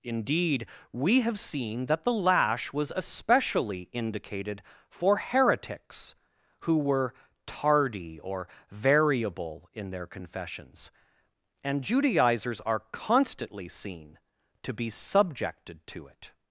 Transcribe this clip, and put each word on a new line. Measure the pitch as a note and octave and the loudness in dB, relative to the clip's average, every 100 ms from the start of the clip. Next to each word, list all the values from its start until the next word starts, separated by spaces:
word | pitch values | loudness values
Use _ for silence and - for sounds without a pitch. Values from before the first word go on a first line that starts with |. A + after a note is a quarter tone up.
Indeed, | A#2+ A#2 A2 D#3+ F3 C3+ A2+ - - | -4 -4 0 0 2 -2 -4 -14 -12
we | A#2+ D3 B3+ | -2 2 4
have | A3+ G#3+ | 2 -4
seen | - D3 A2+ A#2 | -6 -4 -4 -4
that | B2+ D#3 | 0 0
the | - | 2
lash | A#3 F3+ F3+ A2+ A#2 - | 2 4 4 4 0 -2
was | C#3+ C#3+ | -4 -2
especially | - - - - B3+ - F3+ A2+ F#2 F2+ | -4 -6 -8 4 4 4 0 0 -4 -4
indicated | A#2+ A2+ G#2 - G2+ G2 G2+ - - _ | -4 -2 -4 -6 -6 -4 -8 -12 -20 _
for | - F3+ G3+ | 0 2 2
heretics | - C4 B3+ C3 - G2+ _ - - _ _ _ _ _ | 2 4 4 2 -2 -12 _ -14 -14 _ _ _ _ _
who | - D#3+ | 0 2
were | C#3+ C3+ B2+ _ _ _ | 4 2 0 _ _ _
tardy | - - D3 D3 C3+ G#2+ E2 D#2+ | -16 -2 4 4 4 -2 -8 -10
or | F#2 F#2+ F2+ - _ | -6 -6 -6 -14 _
variable | G#2 C3 D3 D#3 C3 G#2+ E2+ E2+ D#2 - | 0 4 6 4 2 0 -2 -6 -8 -12
in | A2+ G2 | -10 -6
their | F#2 F2 | -6 -8
confessions, | G2 F2+ F#2+ F2 - C#2 - - _ _ _ _ _ _ _ | -10 -10 -8 -8 -10 -14 -14 -14 _ _ _ _ _ _ _
and | C#3 C#3 | -4 -4
Judaizers | C3 B3+ C#4 F3+ B2 A#2+ B2 A2+ | 0 2 4 4 4 4 -2 -4
are | A2 A2 | -2 -2
constantly | _ - - B3 C#4 - A2+ G2+ F2+ | _ -12 2 4 2 -4 -8 -8 -10
seen | - G2+ E2+ D2+ D#2 _ _ _ _ | -8 -8 -10 -14 -20 _ _ _ _
to | - | -8
be | A2+ A#2 | -4 -4
subjected | - - G3 F#3+ C3+ F#2 - - D#2+ - | -4 2 2 2 0 -6 -6 -16 -16 -12
to | E2+ C#2 | -12 -14
it. | _ - _ _ | _ -20 _ _